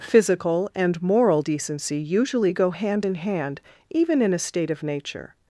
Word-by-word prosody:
Physical 185 -4 +3
and 175 -2 0
moral 195 -3 +4
decency 150 -1 -3
usually 200 - +1
go 185 -1 +2
hand 205 +2 -2
in 190 -1 -1
hand, 165 -7 -4 0.3
even 330 -5 +2
in 205 -5 +3
a 175 - -1
state 165 -1 -2
of 155 -1 -5
nature. 145 -1 -7
180 Hz, 160 wpm, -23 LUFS, 155-205 Hz, 0.3 s, moral